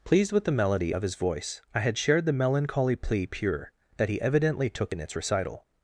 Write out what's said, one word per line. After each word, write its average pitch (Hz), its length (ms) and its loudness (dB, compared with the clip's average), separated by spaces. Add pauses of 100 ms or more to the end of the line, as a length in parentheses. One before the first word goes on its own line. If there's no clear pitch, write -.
Pleased 196 280 2
with 208 140 2
the 170 60 0
melody 98 420 2
of 92 120 -2
his 92 120 -4
voice, 87 460 -4 (140)
I 113 60 0
had 110 180 -2
shared 160 260 2
the 160 80 2
melancholy 131 640 2
plea 98 320 -2
pure 80 440 -4 (260)
that 107 120 2
he 104 120 -2
evidently 147 480 2
took - 260 -4
in 85 80 -6
its - 160 -8
recital. 98 500 -4 (180)